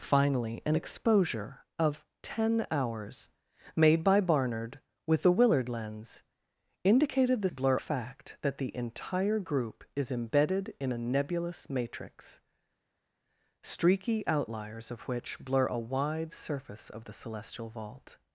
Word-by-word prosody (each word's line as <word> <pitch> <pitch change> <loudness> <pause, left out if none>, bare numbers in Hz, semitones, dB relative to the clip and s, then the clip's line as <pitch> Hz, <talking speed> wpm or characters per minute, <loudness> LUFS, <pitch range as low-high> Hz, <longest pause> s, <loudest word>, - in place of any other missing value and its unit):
Finally, 135 -5 +2
an 155 - +3
exposure 160 - +1 0.2
of 150 -1 +1 0.2
ten 225 0 0
hours 115 -8 -2 0.5
made 160 +1 +6
by 195 +2 +6
Barnard 130 - 0 0.3
with 160 0 +2
the 180 - +7
Willard 180 - +5
lens 110 -1 -7 0.6
indicated 255 +2 +4
the 190 - +2
blur 135 -5 +1
fact 130 -2 -5
that 140 -2 -1
the 135 -2 -4
entire 185 - -1
group 140 - -3
is 140 -2 -2
embedded 145 - +1
in 130 -2 -1
a - - -4
nebulous 140 +8 -2
matrix, 125 -4 -6 1.2
streaky 195 +5 +2
outliers 115 -6 -3
of 120 - -9
which 125 -1 -5
blur 130 0 +1
a 120 - -3
wide 145 +7 -2
surface 135 -11 -6
of 110 +1 -12
the - - -13
celestial 115 0 -7
vault. 110 -2 -12
140 Hz, 130 wpm, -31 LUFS, 120-170 Hz, 1.2 s, the